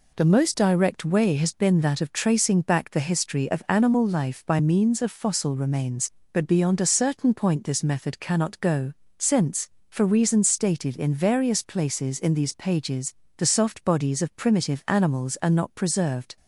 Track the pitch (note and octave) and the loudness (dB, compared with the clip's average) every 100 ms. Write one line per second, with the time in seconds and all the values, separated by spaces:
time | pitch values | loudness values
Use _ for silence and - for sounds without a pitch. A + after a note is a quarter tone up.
0 | _ - D#3+ G#3 D#4+ - G3 F3+ F#3 - | _ 0 4 6 4 2 2 4 0 -2
1 | D#3+ G3+ A3 C#3+ E3 - G3 F3 D3+ C#3+ | -2 2 2 0 -2 0 2 4 2 -2
2 | D#3 - A3 A3+ - F#3 E3 E3 - D#3+ | -4 -2 0 0 2 0 2 0 0 -4
3 | C#3+ F3 - C#3+ C3+ E3 - F#3+ A#3+ A#3+ | -2 -4 -2 -4 -2 -4 0 2 2 2
4 | A3 F3 C3 C3 - D#3 D3+ F3+ A3 A#3 | 0 0 -4 -6 -2 0 2 2 2 0
5 | A#3+ - A3+ F3 D3+ C3+ C#3 C#3 C3 B2 | -4 -4 -4 -2 -4 -2 -2 -2 -4 -4
6 | - - - F3+ D3+ F3+ F3+ F#3 F3+ - | -8 -10 -6 -4 2 2 2 2 0 0
7 | B3+ C#4 B3+ A3 G3 D3+ - C#3 D3+ C#3 | 0 0 -2 0 0 0 -2 -2 -2 -2
8 | D3 - - F3 D#3+ - F3+ D3 C3+ - | -4 -8 -4 -2 -2 -2 -2 0 -4 -10
9 | - _ - C4+ D3+ - - - _ - | -20 _ 0 2 0 -2 -10 -16 _ -2
10 | G3+ G#3+ A3+ G#3+ G3 - G#3 E3 C#3 C3+ | 2 2 2 2 2 0 0 0 -4 -2
11 | D3 C#3+ F#3 B3 B3+ G#3+ - F#3+ C#3+ - | -2 0 0 0 0 -2 -4 -4 -4 -4
12 | C3+ C3+ E3 D3+ C#3+ - F#3+ E3+ - C3 | -6 -2 -2 0 -2 -4 -2 -2 -2 -6
13 | C3 - - - E3 - A3 - - D#3+ | -8 -12 -20 -4 -2 0 -2 -2 -2 0
14 | C#3 C#3 E3 - A#3+ G#3 D3+ C#3 - G3+ | 0 -2 -4 -2 0 2 0 -4 0 0
15 | F3+ C3 C3 - E3+ E3 - - F#3 G3 | 2 0 -4 -4 0 0 0 -4 -4 -2
16 | E3 B2+ - - | -2 -4 -8 -20